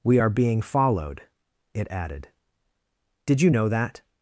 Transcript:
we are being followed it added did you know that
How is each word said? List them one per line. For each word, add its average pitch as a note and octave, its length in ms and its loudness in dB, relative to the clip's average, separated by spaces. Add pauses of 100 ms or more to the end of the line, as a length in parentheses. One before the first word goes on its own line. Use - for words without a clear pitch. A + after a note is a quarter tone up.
we B2 140 4
are A2+ 140 4
being A#2 320 2
followed G2+ 600 -2 (500)
it G#2+ 160 -4
added D#2 380 -8 (960)
did C#3 160 0
you F3+ 80 4
know A2 200 2
that A2+ 340 -4 (200)